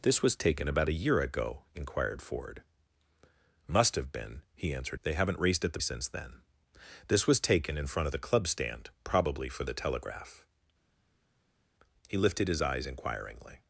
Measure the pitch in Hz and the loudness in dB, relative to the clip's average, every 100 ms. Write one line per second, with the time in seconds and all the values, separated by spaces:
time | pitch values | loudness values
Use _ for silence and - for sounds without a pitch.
0 | 131 127 73 - - 76 71 73 78 80 | 4 4 2 4 2 2 0 2 2 0
1 | 127 107 67 65 58 - _ - 69 - | 2 0 0 -2 -4 -6 _ -12 -6 -2
2 | 58 58 - 62 57 - _ _ _ _ | -2 -4 -8 -8 -8 -14 _ _ _ _
3 | _ _ _ _ _ _ - 90 117 - | _ _ _ _ _ _ 2 4 4 2
4 | 65 58 53 64 _ _ 85 65 67 - | -4 -8 -8 -14 _ _ -4 -4 -6 -6
5 | - 78 95 87 87 92 87 - - 60 | -4 0 0 2 2 2 0 -2 -4 -4
6 | - - - - _ _ _ - - - | -6 -8 -12 -18 _ _ _ -20 -20 -20
7 | - 104 - 139 - 92 73 73 69 87 | 2 4 6 4 6 4 4 -4 -2 -2
8 | 76 78 - 120 90 - 60 57 - _ | -2 -4 2 2 2 -2 -4 -6 -14 _
9 | - 92 80 71 64 - - - 76 64 | 0 2 2 -2 -6 -6 -6 -4 -4 -4
10 | 52 - - - _ _ _ _ _ _ | -6 -12 -14 -20 _ _ _ _ _ _
11 | _ _ _ _ _ _ _ _ _ _ | _ _ _ _ _ _ _ _ _ _
12 | _ 98 101 - 92 78 69 65 65 64 | _ 2 2 4 0 2 0 0 -4 -8
13 | - 55 52 50 - - | -8 -8 -10 -14 -18 -20